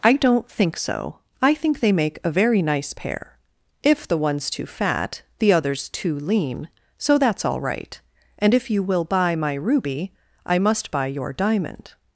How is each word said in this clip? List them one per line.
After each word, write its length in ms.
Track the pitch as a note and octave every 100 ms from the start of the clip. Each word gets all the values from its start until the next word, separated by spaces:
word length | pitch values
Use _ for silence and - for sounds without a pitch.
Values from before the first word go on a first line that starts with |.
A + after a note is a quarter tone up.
"I 100 | A3+
don't 360 | C#4 B3+ A#3+ -
think 280 | - F3+ -
so. 420 | - G#1+ C2+ - _ _
I 120 | C4+
think 260 | D4+ D#4 D4
they 120 | G#3+
make 280 | F#3 D3+ -
a 80 | F3
very 300 | D#3 A3+ G#3+
nice 320 | D#3 D3 -
pair. 440 | - - - - _ _ _ _ _
If 240 | C#4+ D4+ -
the 100 | D#3+
one's 320 | D3+ C#3+ -
too 160 | -
fat, 560 | D3 - G3 D#2+ E2+ - _ _
the 140 | G#3+
other's 360 | E3+ C#3 C#3 -
too 300 | - F3+ C#3+
lean 500 | D3 G#3+ C#3+ A#2 D3+ _ _ _
so 160 | - D4
that's 260 | B3+ -
all 160 | C3+ B2+
right. 400 | C3+ - - - _ _ _ _
And 160 | G#3
if 160 | B3 -
you 140 | G#3
will 220 | F#3+ F#3
buy 300 | E3 F#3 F3+
my 200 | E3 D3+
Ruby, 580 | C#3 F3 C#4 D3 C3+ F#3+ _ _ _
I 140 | - F3+
must 320 | G3+ A3 -
buy 160 | D3 C3+
your 260 | C#3 C3
Diamond." 600 | C3+ G3+ A3 E3+ - - _ _